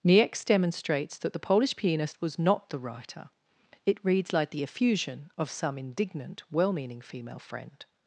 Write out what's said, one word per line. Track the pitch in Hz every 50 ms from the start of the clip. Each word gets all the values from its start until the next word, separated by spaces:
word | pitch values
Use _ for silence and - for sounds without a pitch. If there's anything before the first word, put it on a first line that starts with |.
| -
Niecks | 175 180 202 233 - - - -
demonstrates | - 214 185 185 170 165 - - - 156 139 151 - - -
that | - 165 -
the | 156
Polish | - - 190 208 262 269 -
pianist | - - 185 160 156 151 151 - _
was | 170 165 - -
not | 165 180 208 202 _ _
the | - 135
writer. | 123 120 113 117 120 - - - - - _ _ _ _ _ _ _ _ - _ _
It | 202 196 - -
reads | 190 185 190 180 -
like | - 165 151 -
the | - 147 139
effusion | - - - 240 240 220 180 - - 127 127 143 - _
of | - 156 -
some | - - - 147 139
indignant, | 135 131 131 123 - 214 185 - 147 123 131 - - - _
well | 147 160 180 202
meaning | 190 156 135 123 120 120
female | - - - 127 117 120 120 -
friend. | - - 120 117 117 120 139 _ - _ _ _ _